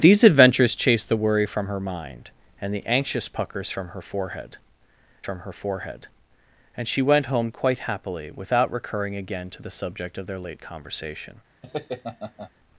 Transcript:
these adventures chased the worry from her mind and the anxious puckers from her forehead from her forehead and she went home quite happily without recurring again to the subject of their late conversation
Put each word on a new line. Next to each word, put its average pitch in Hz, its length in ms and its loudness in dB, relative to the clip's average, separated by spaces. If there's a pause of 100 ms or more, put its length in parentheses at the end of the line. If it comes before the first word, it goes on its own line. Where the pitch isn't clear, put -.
these 202 220 8
adventures 131 500 8
chased - 360 2
the 113 60 2
worry 107 300 2
from 101 220 -4
her 98 120 -4
mind 82 520 -8 (280)
and 101 140 -4
the 104 140 -4
anxious 127 400 -2
puckers - 420 -6
from 92 200 -8
her 92 120 -12
forehead 92 560 -8 (640)
from 92 200 -8
her 95 120 -12
forehead 92 560 -8 (720)
and 120 100 -6
she - 140 -2
went 139 240 4
home 120 240 0
quite 127 300 -2
happily 90 560 -6
without 120 360 0
recurring 101 440 -6
again 92 340 -8
to - 140 -14
the 95 80 -10
subject 90 480 -8
of 92 80 -10
their 98 100 -8
late 90 240 -10
conversation 76 760 -12 (1400)